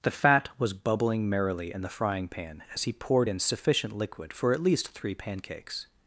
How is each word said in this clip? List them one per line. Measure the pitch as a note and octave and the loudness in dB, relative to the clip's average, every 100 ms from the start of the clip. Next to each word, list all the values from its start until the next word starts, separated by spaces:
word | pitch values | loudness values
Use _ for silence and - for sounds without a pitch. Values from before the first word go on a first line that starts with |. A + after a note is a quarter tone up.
The | B2 | -2
fat | - D3 C#3 - - | 4 6 6 4 -2
was | A#2 | -2
bubbling | F#2+ A2+ A2 A#2 A2 G#2 | 0 0 2 2 2 2
merrily | G2 F#2+ F2 E2+ | 2 2 0 -6
in | F#2+ | -6
the | F2+ | -8
frying | - G#2+ G2 F2 | -2 -2 0 -4
pan | - D#2+ D#2 - | -8 -10 -12 -10
as | - | -6
he | - | -6
poured | - - C3 A2+ | -6 2 4 4
in | F#2 | 0
sufficient | - A2 - C3+ G#2+ G#2 | -2 0 2 0 -2 -6
liquid | G#2+ - D#2+ | -6 -6 -14
for | - B2 | -2 2
at | C3 | 2
least | F3+ E3 - | 2 2 -2
three | - G#2 F#2+ | -6 -6 -6
pancakes. | - G2 - D#2 - - - _ | -8 -8 -8 -12 -10 -14 -14 _